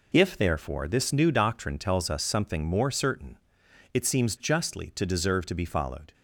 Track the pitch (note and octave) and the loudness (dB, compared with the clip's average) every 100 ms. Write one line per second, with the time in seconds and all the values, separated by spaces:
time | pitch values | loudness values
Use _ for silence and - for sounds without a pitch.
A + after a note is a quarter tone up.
0 | _ D3+ F#3+ - F#2 D#2 - C#2 D2 B2 | _ 4 4 4 2 2 -2 -6 -2 -2
1 | - C#3 E3 B2 G#2+ - - C#2+ - F#2 | 0 2 2 4 0 0 -6 -4 0 0
2 | E2+ D2+ - G#2+ G#2 E2 D#2 F#2 C3+ - | 0 -4 -2 -2 -2 -2 0 0 0 0
3 | C#3 - C2 - _ _ _ - - B2+ | -2 -4 -10 -18 _ _ _ -20 -4 -2
4 | - C3+ A#2+ - - D#3 E3+ - E2 - | 0 2 2 0 -2 0 -2 -8 -10 -4
5 | F#2+ F2+ F#2+ F#2 F2 F2 E2+ D#2+ C2+ C2 | -2 0 2 0 -2 -6 -2 -2 -4 -8
6 | D2+ _ | -16 _